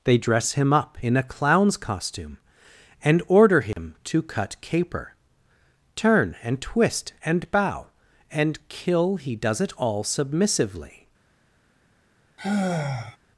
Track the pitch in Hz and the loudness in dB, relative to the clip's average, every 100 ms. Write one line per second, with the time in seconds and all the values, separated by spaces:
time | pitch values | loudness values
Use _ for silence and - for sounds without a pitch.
0 | - 123 120 113 - - 139 147 - - | 2 2 2 0 0 0 2 2 0 -6
1 | 120 127 127 - 143 170 202 190 - 92 | 0 0 -2 -4 2 4 4 0 -6 -6
2 | - - 76 71 _ _ - - - _ | -8 -10 -14 -16 _ _ -20 -20 -20 _
3 | 151 170 - 185 220 170 101 107 82 - | 2 2 4 6 8 6 0 -8 -10 -14
4 | - 160 160 - 98 - - 165 175 - | -2 -2 -2 -6 -6 -8 -4 -4 -2 -6
5 | - _ _ _ _ _ _ _ _ - | -10 _ _ _ _ _ _ _ _ 0
6 | 220 220 98 82 117 131 - 226 208 - | 4 4 2 -4 -6 -4 -4 0 0 0
7 | - _ - 170 - 202 190 101 - _ | -10 _ -2 -2 0 0 0 -6 -12 _
8 | _ _ _ 151 156 147 _ - - 175 | _ _ _ -2 -2 -2 _ -8 0 2
9 | 180 196 135 110 110 110 190 - 120 104 | 2 -2 -6 -4 -2 -2 -4 -2 -2 -2
10 | 104 - 139 156 208 - 113 92 71 - | -4 -4 -2 0 0 0 -2 -4 -16 -20
11 | _ _ _ _ _ _ _ _ _ _ | _ _ _ _ _ _ _ _ _ _
12 | _ _ _ _ 190 202 185 165 143 127 | _ _ _ _ -4 -2 -2 -2 -4 -6
13 | 107 - _ | -10 -18 _